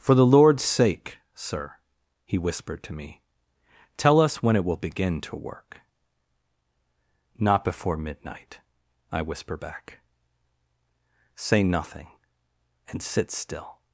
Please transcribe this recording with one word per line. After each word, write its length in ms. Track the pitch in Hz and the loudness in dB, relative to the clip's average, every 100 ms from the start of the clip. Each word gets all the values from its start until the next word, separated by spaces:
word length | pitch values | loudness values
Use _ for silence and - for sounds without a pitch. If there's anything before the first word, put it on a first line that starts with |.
"For 140 | - | 4
the 100 | 131 | 6
Lord's 380 | 127 139 151 139 | 8 8 8 6
sake, 560 | - - 117 82 - - _ | -2 2 2 0 -10 -20 _
sir," 400 | - - 80 73 - _ _ _ _ | -18 -10 -10 -10 -16 _ _ _ _
he 140 | _ 95 | _ -2
whispered 420 | 85 - - 78 | -2 -4 -10 -12
to 60 | - | -10
me, 300 | 76 73 - _ _ _ _ _ _ _ - | -12 -14 -18 _ _ _ _ _ _ _ 0
"tell 220 | 147 151 | 4 4
us 220 | 156 - | 2 0
when 140 | 117 | 2
it 100 | 110 | 2
will 100 | 90 | 0
begin 460 | 80 85 - 95 78 | -4 -6 -4 -4 -4
to 140 | - | -8
work." 460 | - - - _ - _ _ _ _ _ _ _ _ _ _ _ _ _ _ _ - | -12 -12 -14 _ -20 _ _ _ _ _ _ _ _ _ _ _ _ _ _ _ -2
"Not 260 | 104 101 | 0 2
before 340 | - 85 95 78 | 0 -4 -6 -4
midnight," 640 | 78 71 - - _ - _ _ _ _ _ | -6 -10 -14 -14 _ -20 _ _ _ _ _
I 100 | 82 | -6
whisper 360 | 78 76 - 90 | -6 -8 -10 -12
back. 440 | 76 - - - _ _ _ _ _ _ _ _ _ _ _ _ _ - | -12 -14 -20 -20 _ _ _ _ _ _ _ _ _ _ _ _ _ -14
"Say 260 | - 107 | 0 2
nothing, 460 | 95 87 - 76 - _ _ _ _ _ _ _ - | 2 0 -4 -16 -20 _ _ _ _ _ _ _ -14
and 140 | - | -12
sit 280 | - - - | -4 -4 -4
still." 500 | - - 78 - - _ | -8 -10 -12 -14 -20 _